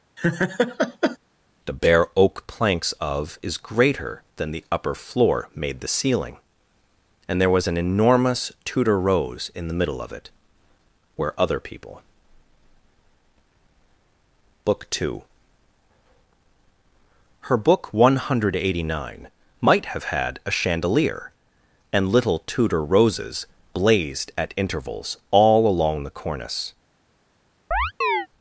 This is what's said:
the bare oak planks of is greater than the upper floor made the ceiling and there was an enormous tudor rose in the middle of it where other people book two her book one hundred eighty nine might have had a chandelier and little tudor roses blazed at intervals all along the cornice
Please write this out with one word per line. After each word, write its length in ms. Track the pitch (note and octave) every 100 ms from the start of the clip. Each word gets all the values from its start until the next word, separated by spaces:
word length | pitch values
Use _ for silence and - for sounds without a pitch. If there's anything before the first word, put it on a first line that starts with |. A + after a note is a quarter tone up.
| _ - F3 E3+ F#3 - A#3+ - - - - - _ _ _ _
the 80 | -
bare 340 | C#2 E2+ E2+ E2+ -
oak 320 | F#2+ - -
planks 460 | - A2 F2 - -
of 380 | D#2 C#2+ D2+ -
is 160 | F#2 -
greater 640 | - A2 C3+ - A#1+ - _ -
than 140 | D#2
the 140 | D#2 _
upper 220 | E2+ D2+
floor 560 | C#2 - B2 A2+ B1 -
made 260 | D#2 D2 C2
the 80 | -
ceiling 480 | - C3+ A#2 B1 - _ _ _ _ _ _ _ _ -
and 100 | F#2
there 120 | F#2
was 160 | F#2 F2+
an 100 | E2+
enormous 760 | F2 G2 A2+ B2+ B2+ B2 - -
tudor 340 | - C3 A2 G2+
rose 520 | F#2+ F#2 C2 B1 -
in 120 | - E2
the 80 |
middle 260 | F2 E2 C2
of 100 | A1+
it 200 | A1+ - _ _ _ _ _ _ _ _ -
where 220 | D2+ -
other 220 | F2 C#2
people 400 | - - G1+ G1+ _ _ _ - _ _ _ _ _ _ _ _ _ _ _ _ _ _ _ _ _ _ _ _ _ _
book 240 | - G2+ -
two 360 | - D#2+ G#1+ - _ _ _ _ _ _ _ _ _ _ _ _ _ _ _ _ _ _ _ _ _
her 180 | - A#2+
book 340 | G#2 A#2+ -
one 240 | G#2 B2 C3+
hundred 400 | - B2+ G#2 F2
eighty 440 | F#2+ E2+ D#2+ D#2
nine 280 | B1 G#1+ - _ _ _
might 260 | B2 G3 -
have 180 | -
had 360 | - C#2+ B1+ B1+ -
a 40 |
chandelier 800 | - G2 E2 F2 B2 D3+ G1+ - _ _ _ _ _ _
and 160 | G2+ F#2+
little 300 | A#2+ A2+ E2 -
tudor 360 | - A2 E2+
roses 640 | D2+ G2 A#2 - A1+ - - _ _
blazed 580 | F3+ G3+ G#2+ D2+ C2+ -
at 200 | - D#2+ -
intervals 600 | G2 D#2 C2 G#1+ - - _
all 380 | G2+ A2 A2 A2+
along 360 | F2 D#2 D2+
the 60 | C#2
cornice 640 | - - C#2+ A1+ - - _ _ _ _ _ _ _ _ _ _ F#5+ C6+ _ C5+ A4 E4+ _